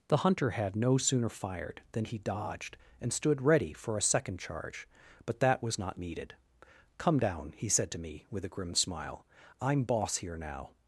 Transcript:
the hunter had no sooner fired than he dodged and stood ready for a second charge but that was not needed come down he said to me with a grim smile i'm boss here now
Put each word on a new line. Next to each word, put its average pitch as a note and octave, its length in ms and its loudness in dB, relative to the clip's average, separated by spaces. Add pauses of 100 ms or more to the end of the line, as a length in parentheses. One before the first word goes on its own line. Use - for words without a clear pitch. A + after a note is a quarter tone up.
the D3+ 100 4
hunter E3 340 4
had G2 240 0
no B2 220 4
sooner B2 320 2
fired F#2 520 -6 (100)
than A2 140 -2
he A2 120 -8
dodged F2 600 -6 (220)
and A#2+ 140 -4
stood D3 280 2
ready C3 320 4
for G#2+ 240 -4
a G2+ 40 0
second G#2 380 2
charge - 480 -8 (380)
but - 140 -4
that C3 240 4
was A#2 180 -2
not F#2 180 -4
needed E2 380 -8 (640)
come D#3+ 220 4
down E2 380 -2
he A2 120 -4
said G2 220 2
to - 80 -6
me D#2 320 -10
with F#2+ 140 -4
a F#2 40 -8
grim F2 260 -6
smile D2+ 500 -2 (360)
i'm C3+ 220 2
boss G#2+ 340 0
here E2+ 200 -8
now D2 340 -10 (160)